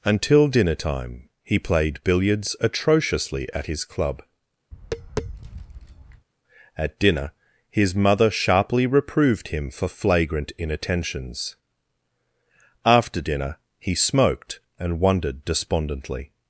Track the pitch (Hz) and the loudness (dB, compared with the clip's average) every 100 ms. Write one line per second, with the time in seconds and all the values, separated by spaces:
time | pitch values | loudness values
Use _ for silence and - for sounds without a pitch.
0 | 104 104 - 147 147 127 90 78 78 69 | 0 0 4 6 6 4 2 0 -4 -6
1 | 62 60 - _ - 104 - 85 78 73 | -8 -14 -20 _ -2 -2 2 0 0 -2
2 | - 90 98 104 101 - 113 - - 160 | 0 2 2 0 -4 -2 -2 0 2 2
3 | - 85 - 69 64 80 71 78 - - | 2 -4 -4 -6 -6 -6 -6 -8 -8 -4
4 | 76 69 _ _ _ _ _ - - - | -4 -4 _ _ _ _ _ -20 -8 -8
5 | - - - - - - - - - - | -6 -8 -8 -12 -14 -16 -16 -18 -20 -20
6 | - - _ _ _ - - - 78 _ | -20 -20 _ _ _ -20 -18 -6 -6 _
7 | 101 76 71 _ _ _ _ 110 98 95 | 2 4 -4 _ _ _ _ 0 0 2
8 | 101 104 113 - - 95 101 123 127 139 | 2 4 2 2 2 2 2 0 2 0
9 | - - 147 107 - 76 71 - 92 - | 0 2 2 2 -2 -6 -6 -4 -6 -2
10 | 104 87 80 78 73 - 82 76 - 87 | 2 2 2 -2 -6 -8 -6 -4 -2 -2
11 | 85 69 64 58 - - _ _ _ _ | -4 -8 -10 -10 -12 -12 _ _ _ _
12 | _ _ _ _ _ _ _ _ 107 120 | _ _ _ _ _ _ _ _ 4 4
13 | - 90 76 73 69 - _ _ - 87 | 4 -6 -4 -4 -4 -8 _ _ -4 -2
14 | - 135 110 67 - - _ _ 87 82 | 0 2 2 0 -10 -18 _ _ -4 2
15 | 95 95 78 67 85 80 - 85 76 69 | 2 2 -2 -6 -6 -6 -2 -2 -2 -6
16 | - 65 69 _ | -8 -10 -12 _